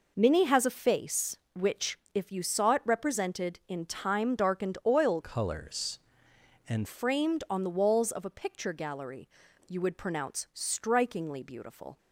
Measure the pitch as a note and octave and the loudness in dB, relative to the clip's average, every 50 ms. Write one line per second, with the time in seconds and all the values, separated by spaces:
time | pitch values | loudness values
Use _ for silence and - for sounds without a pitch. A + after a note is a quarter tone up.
0 | _ _ _ G3 G#3 B3+ D4+ F4 F#4 C4 C4+ C4 B3 B3+ - - - B3 G#3 C#3+ | _ _ _ 4 6 8 8 6 6 6 6 4 4 2 -4 2 2 2 2 2
1 | - - - - - - - _ _ _ _ F3+ F#3 G3+ - _ - - - _ | 0 -4 -4 -4 -4 -4 -8 _ _ _ _ 0 0 0 0 _ -6 -6 -6 _
2 | _ _ _ G3+ F3+ - G3 F#3 F3 - - - G3+ A3 B3+ - - A#3 A3+ A3+ | _ _ _ -4 -4 -4 -6 -6 -4 -2 0 2 4 4 4 4 2 0 0 2
3 | - - B3 G#3+ F#3+ F#3 F#3 - F3+ F3+ F3 - _ _ F#3+ E3+ E3 - - - | 0 -2 0 0 -2 -2 -2 -2 -4 -4 -4 -8 _ _ -6 -6 -6 -8 -10 -6
4 | - G3 G3+ G#3 A3 B3 B3+ A3 G#3 F#3+ F#3+ - G3+ F#3+ F#3+ - _ A3 B3 D4+ | -2 -2 0 0 0 0 0 2 2 2 2 0 -4 -6 -6 0 _ 4 4 4
5 | D#4+ B3 E3+ D#3+ - - - A#2 G#2+ F2 D#2 D#2 D2 D2 - - - - - - | 4 4 2 0 -4 -4 -4 -2 -2 -2 -2 -6 -8 -10 -10 -8 -8 -8 -8 -10
6 | _ _ _ _ _ _ _ _ _ _ _ _ _ - A#2+ A2 G#2 - - - | _ _ _ _ _ _ _ _ _ _ _ _ _ -4 -2 -2 -2 -4 -6 -4
7 | B3 B3 C4+ C#4+ D4+ D#4+ E4 D4+ - _ G3 F#3+ F#3+ F3+ F3 F#3 G3 G#3 A3 A3+ | -2 0 0 2 0 0 0 -2 -4 _ -4 -2 -2 -2 0 2 4 4 4 4
8 | A#3 A3 - - F#3 F#3+ _ - - G4+ _ - - G3+ E3 D3+ D#3+ D3+ C#3+ C#3 | 2 0 -4 -6 -8 -10 _ -8 -8 -8 _ -6 -8 -8 -6 -6 -6 -6 -6 -8
9 | C#3 B2+ C3 B2 - _ _ - - _ _ _ _ _ F3+ F3+ F3 F#3 E3+ - | -8 -10 -10 -14 -16 _ _ -20 -20 _ _ _ _ _ -4 -2 -2 -2 -2 -2
10 | - F#3+ E3 D3+ C#3 C3 - - - _ _ - - - - - - A3 A#3 B3 | -4 -2 -2 -2 -4 -4 -6 -10 -10 _ _ -8 -6 -4 -4 -4 0 2 4 4
11 | B3 A#3+ - F#3 E3 D#3 C#3+ C3+ - - B2+ A#2 G#2+ A2+ - - - C#2 C#3 _ | 2 2 -2 -6 -6 -6 -6 -8 -10 -10 -12 -12 -12 -14 -16 -14 -14 -14 -16 _
12 | _ _ | _ _